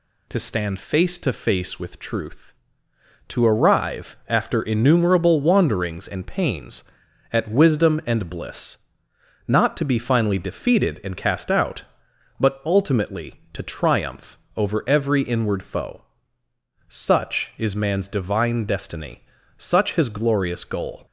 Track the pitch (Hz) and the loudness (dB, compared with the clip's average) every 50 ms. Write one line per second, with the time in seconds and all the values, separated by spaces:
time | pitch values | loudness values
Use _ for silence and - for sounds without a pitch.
0 | _ _ _ _ _ _ - 120 - - - 113 104 104 95 - - - - 156 | _ _ _ _ _ _ -4 -2 -2 -2 -2 -2 -2 -2 -4 -6 -4 -2 0 2
1 | 180 180 - - - 131 113 - - 120 101 92 87 - - - 92 85 - - | 2 0 -2 -2 -2 -2 -4 0 0 0 0 0 0 -4 -6 -6 -8 -10 -10 -14
2 | - - - 98 78 76 - - - - _ _ _ _ _ _ _ _ _ _ | -10 -6 -4 -4 -4 -6 -10 -14 -18 -20 _ _ _ _ _ _ _ _ _ _
3 | _ _ _ _ _ _ - 123 117 113 110 110 139 190 202 123 85 80 65 58 | _ _ _ _ _ _ 0 2 4 4 4 6 4 4 4 4 0 -4 -6 -8
4 | - - - - - - 113 113 - - - 113 - 107 110 107 117 139 165 175 | -10 -14 -16 -20 -6 -2 -2 -2 0 0 -2 -2 0 0 0 4 4 6 6 6
5 | 170 175 185 175 165 170 165 147 135 160 185 202 180 139 107 90 87 85 82 85 | 4 4 2 4 4 4 2 4 4 4 4 6 4 4 2 0 0 -2 -4 -8
6 | - - - 95 90 - - - 185 139 92 73 60 - - - - _ _ _ | -10 -6 -6 -6 -6 -6 -4 -2 -2 -2 -2 -4 -6 -8 -10 -10 -10 _ _ _
7 | _ _ _ _ _ _ - 117 - 107 107 127 160 165 156 147 165 160 156 151 | _ _ _ _ _ _ -2 -2 -2 0 4 6 6 6 6 4 2 2 2 0
8 | - - 117 110 98 82 85 82 78 - - - - - - _ _ _ _ _ | 0 0 0 0 -2 -4 -6 -8 -8 -8 -6 -8 -8 -8 -10 _ _ _ _ _
9 | _ _ _ _ _ _ _ _ _ - 139 156 160 - - - 156 139 127 113 | _ _ _ _ _ _ _ _ _ 2 2 2 2 2 0 -4 -2 0 0 -2
10 | - - 131 120 110 107 98 95 90 95 - - - 240 247 202 110 82 73 - | 2 2 2 2 2 2 0 0 -2 -6 -8 -4 0 2 2 4 2 0 -4 -6
11 | - 98 90 - - 107 92 - - - 190 185 107 67 - - - _ _ _ | -8 -8 -8 -2 -2 -2 -2 -2 -2 0 0 0 0 -2 -4 -12 -14 _ _ _
12 | _ _ _ _ _ _ _ _ 127 135 - - - 156 180 202 190 - 135 113 | _ _ _ _ _ _ _ _ 0 0 0 0 -4 2 2 2 2 2 0 0
13 | 101 - 98 90 78 73 - _ _ _ - - 101 - - - - 165 143 107 | 0 -2 -6 -10 -10 -10 -14 _ _ _ -12 -10 -8 -8 -6 -2 0 2 2 2
14 | 80 67 64 - - - - _ _ _ _ - 104 98 107 107 - - 143 151 | 0 -4 -8 -12 -18 -20 -20 _ _ _ _ -4 -2 -2 -2 -4 0 0 0 0
15 | 135 139 143 139 135 - 120 113 113 104 101 95 - - - 92 65 50 50 - | 2 2 0 0 0 0 0 0 0 0 -2 -4 -6 -6 -6 -6 -6 -6 -10 -16
16 | _ _ _ _ _ _ _ _ _ _ _ _ _ _ _ _ _ _ - - | _ _ _ _ _ _ _ _ _ _ _ _ _ _ _ _ _ _ -2 0
17 | - - 185 135 - - - - - - _ - 110 107 95 104 104 101 98 98 | 2 4 4 2 2 -4 -6 -6 -6 -8 _ -4 -2 -2 0 0 0 0 0 -2
18 | 92 - - 101 90 90 101 110 117 120 117 120 107 101 104 95 - - - 78 | -2 -2 -4 -4 -2 0 0 0 0 0 0 -2 -2 -2 -2 -4 -4 -8 -8 -8
19 | 78 64 57 - _ _ _ _ _ _ _ _ - - 175 185 202 - - - | -10 -10 -14 -16 _ _ _ _ _ _ _ _ 0 2 2 2 2 2 0 0
20 | 147 117 104 104 113 113 110 101 95 87 87 - - - - 90 82 69 53 - | 0 0 -2 -2 0 2 2 2 0 -2 -4 -6 -6 -6 -6 -6 -6 -6 -8 -12
21 | - _ | -20 _